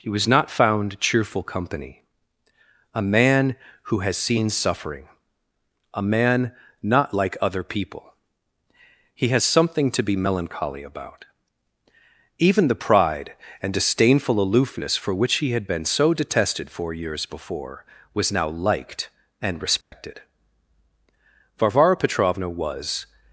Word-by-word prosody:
He - - -9
was 105 0 0
not 135 +6 +5
found 105 -2 +1
cheerful 105 -5 +1
company: 90 -2 -9 0.9
"a - - -1
man 130 +6 +4 0.3
who 110 - -2
has 95 -1 -2
seen 110 -2 0
suffering; 110 +1 -3 0.9
a 100 - -5
man 120 +4 +2 0.3
not 125 +6 +2
like 100 -2 -1
other 95 -1 -1
people; 100 +1 -8 1.0
he 125 - -1
has 120 -2 +2
something 165 -5 +3
to 130 - +1
be 100 -4 -1
melancholy 85 -7 -4
about." 70 - -15 1.1
Even 185 -1 +5
the 115 - -2
pride - - +3 0.3
and 95 0 -4
disdainful 125 +4 +3
aloofness 120 +7 +1
for 100 - -2
which 120 +7 +1
he 145 -4 -1
had 120 -4 -3
been 80 -3 -4
so 150 - +3
detested 155 -4 -1
four 85 -1 -7
years 80 -2 -6
before - - -11 0.3
was - - +1
now 80 - 0
liked 85 +6 -3 0.3
and - - -4
respected. - - -3 1.4
Varvara 145 - +5
Petrovna 90 - 0
was 85 -1 -5
105 Hz, 125 wpm, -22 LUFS, 95-125 Hz, 1.4 s, not